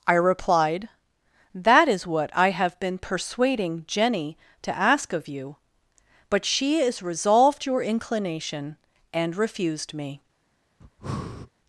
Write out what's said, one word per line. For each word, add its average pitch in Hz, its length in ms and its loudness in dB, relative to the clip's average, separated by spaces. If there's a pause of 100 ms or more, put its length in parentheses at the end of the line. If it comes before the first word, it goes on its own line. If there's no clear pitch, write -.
I 175 60 4
replied, 175 760 2 (640)
"That 233 340 6
is 196 200 0
what 156 260 -2
I 185 160 4
have 180 300 -2
been 185 180 -4
persuading 190 880 -4
Jenny 202 500 -2 (260)
to - 120 -4
ask 240 380 2
of 160 140 -6
you, 139 300 -10 (720)
but 202 160 0
she 285 340 0
is 247 240 0
resolved 208 640 4
your 262 180 -2
inclination, 165 920 -4 (360)
and 165 220 -2
refused 180 580 -4
me." 143 300 -10 (1500)